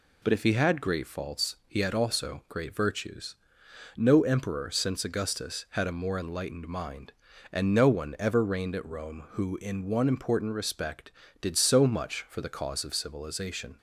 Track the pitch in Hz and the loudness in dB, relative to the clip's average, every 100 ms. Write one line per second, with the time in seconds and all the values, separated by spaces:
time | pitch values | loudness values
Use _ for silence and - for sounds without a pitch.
0 | _ _ - 107 113 110 156 160 95 82 | _ _ 0 2 4 4 4 2 0 -2
1 | - - 69 71 - - _ 101 95 110 | -2 -8 -8 -4 -4 -6 _ 0 2 2
2 | 117 - 73 - _ - 85 - 104 - | 2 0 -4 -10 _ -6 -6 0 0 0
3 | - - - - _ _ - - - - | -10 -12 -14 -16 _ _ -20 -20 -16 2
4 | 117 151 - 131 - 73 69 - 95 95 | 6 8 6 2 0 -4 -4 -2 -2 -2
5 | 92 98 98 - - - - - 92 87 | -4 -4 -4 -4 -6 -10 -6 -2 -2 -2
6 | 92 95 85 87 95 82 82 87 78 69 | -4 -4 -4 -6 -6 -8 -8 -6 -6 -10
7 | 69 _ _ - - - 98 104 135 101 | -16 _ _ -20 -6 0 4 8 8 6
8 | 73 76 107 117 104 92 92 90 78 80 | -2 -2 2 2 2 0 -2 -4 -6 -8
9 | 78 80 - - 95 92 101 95 95 113 | -8 -12 -10 -4 -4 -4 -6 -6 -2 2
10 | 135 131 - 117 107 107 - - 78 71 | 2 2 0 0 0 -4 -6 -4 -6 -6
11 | - - - _ 98 85 - 127 135 104 | -18 -20 -20 _ -2 2 6 6 6 4
12 | 67 - - - - - 69 69 76 - | -4 -8 -8 -8 -8 -6 -4 -4 -4 -6
13 | - 73 78 - 95 - 65 65 | -6 -8 -8 -6 -6 -6 -10 -14